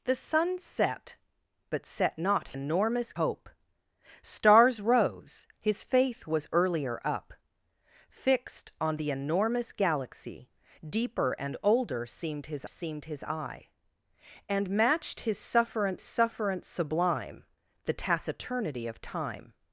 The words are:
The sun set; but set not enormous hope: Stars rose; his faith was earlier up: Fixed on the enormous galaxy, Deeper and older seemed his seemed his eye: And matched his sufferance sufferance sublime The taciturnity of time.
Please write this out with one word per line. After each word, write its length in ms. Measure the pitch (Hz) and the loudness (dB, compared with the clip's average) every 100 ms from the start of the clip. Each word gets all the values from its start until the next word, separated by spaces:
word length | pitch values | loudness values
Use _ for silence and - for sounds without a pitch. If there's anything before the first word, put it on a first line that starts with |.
The 100 | - | 0
sun 420 | 254 - 311 349 370 | 0 2 2 2 -2
set; 600 | - - 165 123 - - _ _ _ _ _ | -2 0 0 0 -12 -18 _ _ _ _ _
but 160 | 147 | -4
set 320 | - - 185 - | -4 0 0 2
not 400 | 175 196 - | 0 0 -2
enormous 640 | 135 143 170 220 240 240 - | -6 0 2 2 0 -4 0
hope: 300 | 151 - - _ _ _ _ _ - - | -2 -2 -12 _ _ _ _ _ -20 -12
Stars 580 | - - 214 214 247 214 | -6 2 8 8 8 4
rose; 680 | 202 247 156 95 - - - _ | 2 4 4 0 -10 -10 -10 _
his 240 | 214 202 | -2 -2
faith 460 | - 254 262 233 - | 2 4 4 -2 -2
was 180 | 156 - | -2 2
earlier 480 | 165 185 170 135 120 | 2 2 0 -2 -2
up: 300 | 151 127 _ - _ _ _ _ _ - _ | -2 -4 _ -20 _ _ _ _ _ -20 _
Fixed 600 | - 262 262 - - - _ | -2 2 2 0 -6 -8 _
on 180 | 156 156 | -2 0
the 120 | 147 | -2
enormous 600 | 135 139 175 220 240 233 | -2 0 0 2 0 -2
galaxy, 800 | - 185 151 131 - 123 78 123 _ _ - 156 | 0 0 0 -4 -10 -10 -12 -18 _ _ -16 -4
Deeper 460 | 208 233 - 135 - | -2 -2 0 0 0
and 160 | 139 139 | -4 0
older 460 | 202 240 226 123 120 | 2 2 2 -4 -4
seemed 400 | - 160 147 147 | -4 -4 -4 -6
his 180 | 147 - | -8 -8
seemed 400 | - 165 151 | -6 -6 -6
his 180 | 151 147 | -8 -8
eye: 500 | - 160 143 - _ _ _ _ _ _ - - - | -6 -6 -6 -10 _ _ _ _ _ _ -20 -20 -4
And 220 | 202 190 | -2 0
matched 500 | 202 233 330 - - | 2 2 2 -2 -4
his 180 | 233 196 | -2 0
sufferance 640 | - 233 226 233 202 185 | 2 2 2 0 -2 -2
sufferance 640 | - - 226 - 208 185 | -4 0 0 0 -2 -2
sublime 800 | - - 151 156 180 135 85 - - _ _ _ | -4 -4 0 2 2 0 -6 -12 -18 _ _ _
The 100 | - | -4
taciturnity 960 | - - 170 - - - 247 190 123 117 | -4 0 0 0 -6 -4 -4 -2 -4 -6
of 140 | 113 | -8
time. 520 | - 175 139 110 110 _ _ | -8 -6 -6 -8 -16 _ _